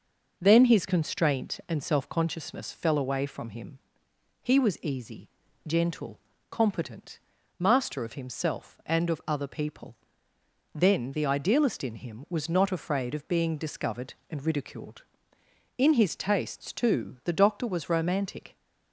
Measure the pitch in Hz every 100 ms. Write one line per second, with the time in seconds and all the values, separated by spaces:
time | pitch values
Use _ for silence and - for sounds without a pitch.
0 | _ _ _ _ 185 226 247 220 - 175
1 | 156 - 156 135 131 - - 160 - 147
2 | - 170 165 160 - - - - 165 147
3 | 131 135 139 - 117 107 113 127 _ _
4 | _ _ _ _ - 269 247 - - 131
5 | 117 110 104 _ _ _ 151 165 170 -
6 | 110 104 _ _ _ - 220 180 - 113
7 | - - _ _ _ _ 180 254 - -
8 | 113 - 127 - 165 107 - _ - 165
9 | 170 165 - 147 139 - 151 - - -
10 | _ _ _ _ _ _ _ 151 185 185
11 | 123 143 143 143 135 269 294 - 127 107
12 | 120 110 - 170 156 175 190 180 - 143
13 | 123 151 _ 170 165 151 156 - 131 107
14 | 131 - _ 147 147 147 - 120 110 -
15 | _ _ _ _ _ _ _ - 285 269
16 | 202 - - 196 110 - - - 240 143
17 | 107 127 - 165 202 - 240 180 - 165
18 | 165 190 196 - - _ _ _ _